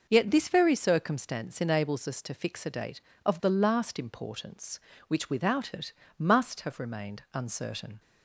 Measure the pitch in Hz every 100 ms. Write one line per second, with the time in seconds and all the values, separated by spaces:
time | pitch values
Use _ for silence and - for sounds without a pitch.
0 | _ 226 226 302 - 359 349 262 - 165
1 | - 143 - 123 117 - 170 156 147 143
2 | - 131 - 139 170 - 156 123 113 -
3 | _ _ - 165 196 190 208 233 220 -
4 | 120 - 110 107 104 - - - _ -
5 | _ 156 - 135 185 269 - 170 - _
6 | - _ 160 233 262 - 151 - 120 110
7 | 101 104 - 131 120 - 113 113 110 107
8 | _ _